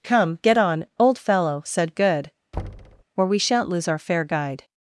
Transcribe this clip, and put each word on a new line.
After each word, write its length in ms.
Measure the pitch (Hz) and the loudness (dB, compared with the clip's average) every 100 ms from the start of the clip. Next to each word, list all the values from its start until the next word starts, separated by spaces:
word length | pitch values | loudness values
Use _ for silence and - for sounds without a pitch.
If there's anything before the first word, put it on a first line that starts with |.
"Come, 360 | - 240 170 165 | 2 2 2 2
get 140 | 220 233 | 2 4
on, 300 | 190 160 - - | 2 0 -6 2
old 200 | 247 247 | 2 2
fellow," 440 | - 196 165 143 | 0 2 0 -4
said 300 | - - 165 | -6 -4 -4
Good, 360 | - 196 156 143 _ _ - - - - _ _ - | 0 0 0 -6 _ _ -10 -10 -14 -20 _ _ -4
"or 100 | 185 | 0
we 120 | 202 | 0
shan't 320 | - 240 180 | 0 0 0
lose 180 | 175 165 | -4 -4
our 100 | 156 | -6
fair 260 | - 170 | -2 -4
guide." 400 | 151 156 143 139 _ _ | -2 -4 -4 -10 _ _